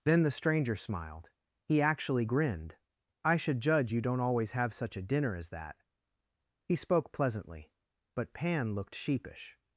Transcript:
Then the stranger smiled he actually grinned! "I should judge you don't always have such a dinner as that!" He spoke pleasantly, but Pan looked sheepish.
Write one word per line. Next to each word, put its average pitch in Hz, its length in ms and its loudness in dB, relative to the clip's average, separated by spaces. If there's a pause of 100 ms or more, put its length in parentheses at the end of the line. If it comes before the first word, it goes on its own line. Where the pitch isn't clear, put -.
Then 165 200 6
the 151 80 4
stranger 151 440 2
smiled 82 560 -6 (400)
he 151 100 6
actually 143 440 2
grinned! 110 540 -2 (460)
"I 165 140 4
should 143 220 0
judge 131 340 2
you 117 80 2
don't 127 220 0
always 120 300 0
have 123 220 -2
such - 220 -6
a 98 60 -6
dinner 127 340 0
as 85 140 -8
that!" 80 260 -10 (880)
He 175 120 0
spoke - 340 0
pleasantly, 104 640 -4 (420)
but 120 160 -4
Pan 143 420 -2
looked 98 220 -6
sheepish. - 640 -6 (160)